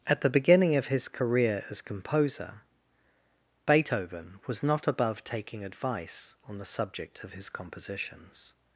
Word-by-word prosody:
At 145 Hz, -, +3 dB
the 140 Hz, -, +4 dB
beginning 160 Hz, +5 st, +7 dB
of 140 Hz, -, +1 dB
his 135 Hz, -2 st, 0 dB
career 120 Hz, -5 st, +1 dB
as 105 Hz, -, -6 dB
composer, 140 Hz, +9 st, -2 dB, 1.0 s
Beethoven 95 Hz, -, +2 dB
was 125 Hz, -1 st, -5 dB
not 150 Hz, +1 st, +1 dB
above 120 Hz, -6 st, 0 dB
taking 110 Hz, -2 st, -7 dB
advice 100 Hz, -1 st, -6 dB
on 105 Hz, -, -11 dB
the 100 Hz, -, -11 dB
subject -, -, -5 dB
of -, -, -13 dB
his -, -, -9 dB
compositions. -, -, -9 dB
120 Hz, 135 wpm, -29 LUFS, 100-145 Hz, 1.0 s, beginning